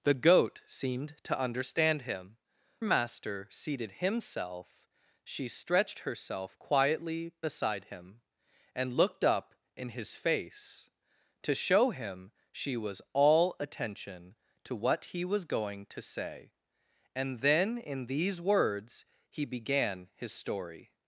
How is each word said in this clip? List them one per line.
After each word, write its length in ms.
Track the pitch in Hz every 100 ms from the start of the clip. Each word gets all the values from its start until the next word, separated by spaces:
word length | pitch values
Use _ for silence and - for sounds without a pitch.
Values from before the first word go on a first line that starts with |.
The 100 | -
goat 460 | 135 139 180 113 -
seemed 500 | - - 131 127 143 147
to 160 | - 139
understand 640 | 127 120 131 - 160 151
him, 340 | 123 98 92 110 _ _ _ _
master 680 | 220 147 120 - 113 101 98
seated 440 | - - 135 110
himself, 960 | - 180 226 - - 90 90 - _ _ _ _ _
she 240 | - - 127
stretched 520 | - - 180 - -
herself 600 | - 117 - 101 95 _
quietly 720 | - 139 139 156 165 165 165 _
beside 460 | 156 - 113 104 -
him 340 | 92 90 113 _ _ _ _ _ 123
and 180 | 131
looked 300 | 123 196 -
up 320 | 156 104 - _ _ -
in 120 | 127
his 260 | 110 107 -
face 760 | 165 147 87 - - - - _ _ _ _ _
to 120 | -
show 380 | 135 - 185 254
him 400 | 139 110 92 92 _ _
she 240 | - 143 120
was 260 | 107 95 -
all 420 | 139 143 160 175 -
attention 760 | 143 - 117 101 - 90 87 - _ _ -
to 100 | 113
what 300 | 117 160 -
he 180 | 180
was 220 | 180 202 165
going 400 | 120 104 101 101
to 160 | -
say, 500 | - - 90 73 - _ _ _ _ _ _ 131
and 240 | 135 123
then 380 | 139 156 202 240
in 300 | 147 135 120
these 340 | 139 185 175
words 640 | 175 202 120 101 113 - - _ _
he 160 | - 135
began 640 | 123 113 139 113 92 90
his 200 | _ 117
story. 600 | - - 101 87 82 110 _